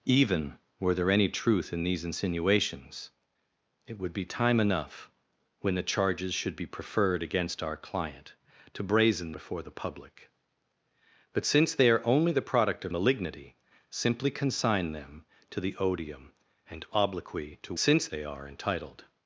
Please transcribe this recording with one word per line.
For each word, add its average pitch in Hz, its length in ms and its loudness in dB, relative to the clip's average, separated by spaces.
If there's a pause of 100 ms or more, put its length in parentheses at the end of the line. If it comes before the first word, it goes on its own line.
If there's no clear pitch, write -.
Even 95 520 2 (220)
were 92 160 2
there 90 160 2
any 101 180 6
truth - 420 2
in 85 120 -2
these 87 200 0
insinuations, 87 1080 -2 (760)
it 107 140 -10
would 90 140 -4
be 92 120 -2
time 120 340 2
enough, 92 500 0 (500)
when 95 160 0
the 90 80 0
charges 92 500 0
should 90 220 -4
be - 100 -6
preferred 92 560 0
against 87 400 -2
our 78 160 -4
client, 78 560 -6 (400)
to - 80 -8
brazen 98 500 2
before 82 320 -8
the - 100 -14
public, 73 580 -10 (1000)
but - 140 -2
since 160 280 2
they 123 160 6
are 117 160 4
only 156 260 4
the 135 100 0
product 107 420 0
of 85 100 -4
malignity, 87 640 -2 (340)
simply 120 400 0
consign 107 600 0
them 76 320 -12 (260)
to - 80 -4
the 95 200 -2
odium 78 520 -2 (400)
and 80 220 -12
obloquy 90 680 -2
to 90 160 -8
since 156 300 2
they 76 160 -6
are 69 240 -10
entitled." 76 560 -6 (200)